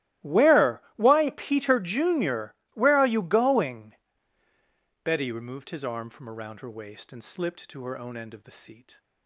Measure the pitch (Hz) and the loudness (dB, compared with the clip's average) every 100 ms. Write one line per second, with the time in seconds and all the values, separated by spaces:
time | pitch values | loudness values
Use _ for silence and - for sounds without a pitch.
0 | _ _ 143 175 302 262 139 113 _ - | _ _ 0 4 8 8 6 0 _ 2
1 | 220 302 302 - - 285 - 254 175 220 | 4 6 2 -4 -2 -2 2 2 2 -2
2 | 339 330 160 117 107 _ _ - 254 285 | 0 0 0 -2 -6 _ _ 0 2 4
3 | 269 226 170 214 254 262 143 117 107 _ | 4 0 2 2 4 2 0 -6 -18 _
4 | _ _ _ _ _ _ _ _ _ _ | _ _ _ _ _ _ _ _ _ _
5 | - 160 131 113 120 135 - 156 131 117 | -4 -2 -4 -6 -10 -12 -12 -8 -6 -8
6 | 113 - 120 110 110 107 123 110 104 104 | -10 -14 -14 -12 -12 -12 -12 -12 -14 -14
7 | - 123 - - 175 170 - 143 123 127 | -16 -12 -10 -4 -6 -6 -18 -12 -10 -8
8 | 120 117 113 107 - - - 110 - - | -10 -10 -12 -16 -16 -14 -14 -16 -20 -20
9 | _ _ | _ _